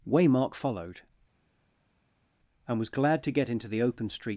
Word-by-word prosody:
Waymark 140 -3 +4
followed, 90 - -6 1.7
and 120 - -1
was 110 0 -3
glad 145 +5 +2
to 145 - -1
get 140 -3 +1
into 115 -1 -4
the 110 +2 -1
open 120 -3 -1
street. 110 - -7
120 Hz, 150 wpm, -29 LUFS, 110-140 Hz, 1.7 s, Waymark